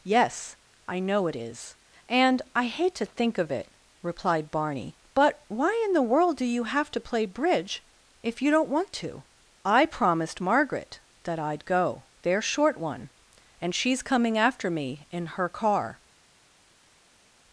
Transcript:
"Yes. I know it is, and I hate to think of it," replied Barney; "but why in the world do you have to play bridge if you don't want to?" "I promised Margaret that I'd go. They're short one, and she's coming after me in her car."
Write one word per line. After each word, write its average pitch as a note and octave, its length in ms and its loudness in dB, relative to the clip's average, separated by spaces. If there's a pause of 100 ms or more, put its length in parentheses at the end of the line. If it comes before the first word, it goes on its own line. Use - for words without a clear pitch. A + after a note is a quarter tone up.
"Yes. G3+ 540 0 (300)
I F3+ 120 -4
know F#3+ 280 0
it D#3 80 -4
is, - 400 -12 (340)
and B3+ 320 4 (140)
I B3 100 2
hate D#4+ 300 0
to - 100 -2
think A#3 320 -2
of D#3+ 140 0
it," A#2 200 -6 (300)
replied E3+ 480 0
Barney; D3+ 460 -4 (180)
"but C#4 340 4
why D#4+ 380 0
in G4 80 0
the D#4+ 80 4
world C#4 360 4
do B3+ 80 -2
you A#3+ 180 0
have C4 300 -2
to - 140 -6
play A3 200 0
bridge G#3 560 -2 (400)
if A#3 180 -4
you C#4 80 2
don't D4+ 220 2
want E4 220 -2
to?" - 300 -10 (400)
"I A3+ 220 4
promised E3+ 560 0
Margaret F3+ 600 -2 (200)
that E3+ 160 -6
I'd D3+ 280 -6
go. F3+ 400 0 (180)
They're F#3 180 2
short D4 360 0
one, C#3+ 340 -8 (500)
and F3 140 -4
she's B3+ 260 0
coming A#3 380 0
after A3 320 2
me D3 400 -6
in F3 160 -6
her F3 220 -4
car." E3+ 500 -2 (1500)